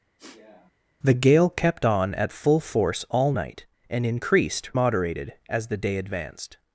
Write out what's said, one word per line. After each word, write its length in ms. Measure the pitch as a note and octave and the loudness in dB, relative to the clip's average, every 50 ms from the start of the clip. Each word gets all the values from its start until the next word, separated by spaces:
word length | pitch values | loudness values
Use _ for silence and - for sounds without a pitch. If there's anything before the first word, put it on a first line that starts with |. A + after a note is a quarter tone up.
| _ _ _ _ - - - - - - - - _ _ _ _ _ _ _ _ - | _ _ _ _ -20 -20 -20 -20 -20 -20 -20 -20 _ _ _ _ _ _ _ _ 2
The 100 | C3+ B2+ | 2 2
gale 360 | B2 B2+ C3 C#3+ D#3+ F3 F3 | 4 6 6 6 6 6 2
kept 340 | _ - - E3+ - - - | _ 0 -2 -2 -2 0 0
on 300 | A2+ G#2+ G2 F#2 G2 F#2 | 0 2 2 0 -2 -2
at 180 | - G#2+ - | -4 -4 -4
full 280 | - - - D3 D3+ D#3+ | -6 -2 2 2 2 2
force 440 | - - - A#2+ G2 E2 F#2 - - _ | 0 -2 0 0 0 0 -2 -4 -8 _
all 220 | - B2 C3+ D3 | -2 0 0 0
night, 340 | C3+ G2+ D2+ B1 - - - _ _ _ _ | 0 -2 -4 -6 -10 -20 -20 _ _ _ _
and 180 | _ - B2 A#2+ | _ -4 -4 -2
increased 640 | A#2 A#2 A#2+ - - G3 F#3 G#2+ D2+ - - - - | -2 -4 -4 -2 2 2 2 2 0 -6 -10 -12 -4
moderated 640 | - C3 B2+ B2 A2 F#2+ F2+ E2+ E2 C#2+ C#2 A2+ - _ _ - | -2 0 0 2 0 0 -2 -2 -4 -6 -10 -12 -14 _ _ -8
as 180 | - A2+ A2 A#2 | -6 -6 -4 -6
the 80 | A2+ | -6
day 220 | G2 G#2 G2+ G2 G2 | -4 -4 -4 -4 -4
advanced. 600 | F#2+ G2 G2 F2 D#2 B1+ G1+ - - - - _ _ _ | -6 -6 -8 -8 -8 -10 -12 -16 -18 -18 -18 _ _ _